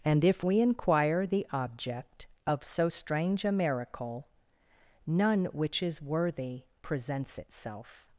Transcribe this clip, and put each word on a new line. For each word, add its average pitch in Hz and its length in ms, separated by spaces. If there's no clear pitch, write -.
And 151 200
if 185 200
we 190 180
inquire 180 640
the 180 260
object 123 760
of 147 160
so 170 240
strange 170 600
a 202 60
miracle, 127 760
none 190 400
which 151 340
is 165 220
worthy 139 600
presents 135 560
itself. - 720